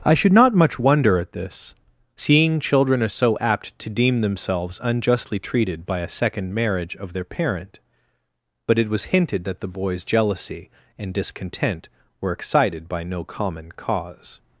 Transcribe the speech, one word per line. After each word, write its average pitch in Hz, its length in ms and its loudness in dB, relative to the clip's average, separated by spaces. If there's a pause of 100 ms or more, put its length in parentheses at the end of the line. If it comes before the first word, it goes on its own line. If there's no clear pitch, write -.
I 139 120 6
should 185 180 4
not 240 220 6
much 170 240 4
wonder 120 400 4
at 90 140 -6
this, - 420 -10 (400)
seeing 160 440 4
children 131 440 2
are 107 60 0
so 117 300 2
apt 110 400 -2
to - 100 -8
deem 120 320 2
themselves 92 640 -2
unjustly 120 540 0
treated 95 480 -2
by 92 140 -2
a 87 100 -4
second 95 440 -4
marriage 101 420 -2
of 90 180 -12
their 92 100 -4
parent; 98 560 -4 (880)
but 113 120 4
it 110 100 0
was 107 160 -2
hinted 165 380 0
that 95 180 -6
the 95 60 -6
boy's 92 360 -4
jealousy 101 680 -2 (260)
and 95 160 -8
discontent 92 720 -6 (320)
were 95 120 -2
excited 85 580 0
by 85 140 -4
no 87 200 -6
common 82 480 -6
cause. - 680 -6 (180)